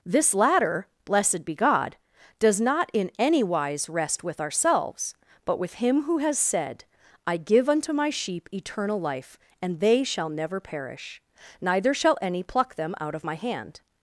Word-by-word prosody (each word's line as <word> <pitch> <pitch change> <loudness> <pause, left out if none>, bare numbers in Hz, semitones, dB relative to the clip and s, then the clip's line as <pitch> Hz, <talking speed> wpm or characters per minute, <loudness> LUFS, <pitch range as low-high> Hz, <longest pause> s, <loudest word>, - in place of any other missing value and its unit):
This 265 - +5
latter, 215 - +3 0.2
blessed 205 -5 +3
be 165 - -5
God, - - +2 0.4
does 220 -2 +5
not 275 +9 +2
in 200 -5 -1
any 275 +3 +4
wise 145 -6 -1
rest 160 -1 -2
with 170 -3 -7
ourselves, 235 - +1 0.3
but - - -1
with 180 -1 -6
him 250 +6 +2
who 335 +3 0
has 300 -2 0
said, - - 0 0.4
"I 170 0 0
give 225 - +3
unto 310 +2 +1
my 295 0 +1
sheep 185 - -5
eternal 205 +2 -4
life, 140 -6 -6 0.2
and 180 -3 -4
they 230 +5 +5
shall 170 -11 -2
never 160 +5 -5
perish, 150 -8 -11 0.4
neither 190 +9 +2
shall 315 +1 +4
any 180 -1 -3
pluck 255 +7 -1
them 160 +4 -5
out 155 0 -6
of 160 +1 -8
my 155 0 -4
hand." 240 +8 -7
195 Hz, 170 wpm, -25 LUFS, 165-260 Hz, 0.4 s, This